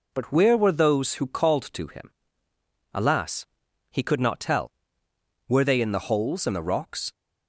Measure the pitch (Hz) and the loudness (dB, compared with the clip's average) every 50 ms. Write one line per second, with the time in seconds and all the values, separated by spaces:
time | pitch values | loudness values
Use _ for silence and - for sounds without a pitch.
0 | _ _ _ 131 123 - 139 160 196 226 240 226 208 196 165 147 160 151 147 139 | _ _ _ -8 -6 0 2 4 4 4 4 4 4 2 4 4 4 4 4 2
1 | 135 - - - 139 127 - - - 160 151 139 - - - - 80 71 - - | 0 -4 -4 -6 -6 -6 -2 0 2 2 2 0 -2 -8 -10 -10 -10 -10 -10 -18
2 | - - _ _ _ _ _ _ _ _ _ _ _ _ _ _ _ _ - 98 | -18 -20 _ _ _ _ _ _ _ _ _ _ _ _ _ _ _ _ -6 -2
3 | 104 135 156 123 82 - - - - _ _ _ _ _ _ _ _ _ _ 139 | 0 0 0 0 -2 -6 -10 -12 -12 _ _ _ _ _ _ _ _ _ _ -6
4 | 127 - 151 127 123 120 92 _ - - 151 107 62 60 _ _ _ _ _ _ | -2 -2 0 0 0 -2 -2 _ -4 -2 -2 -2 -2 -8 _ _ _ _ _ _
5 | _ _ _ _ _ _ _ _ _ - 120 135 139 135 131 123 113 107 101 95 | _ _ _ _ _ _ _ _ _ 0 2 2 4 2 2 2 2 0 -2 -4
6 | - - 113 104 107 131 170 196 - 131 101 87 80 87 92 127 165 _ - - | -2 0 0 0 0 -2 -4 -4 -4 -2 -2 -2 -2 -2 -2 -2 -4 _ -12 -10
7 | - - _ _ _ _ _ _ _ | -10 -12 _ _ _ _ _ _ _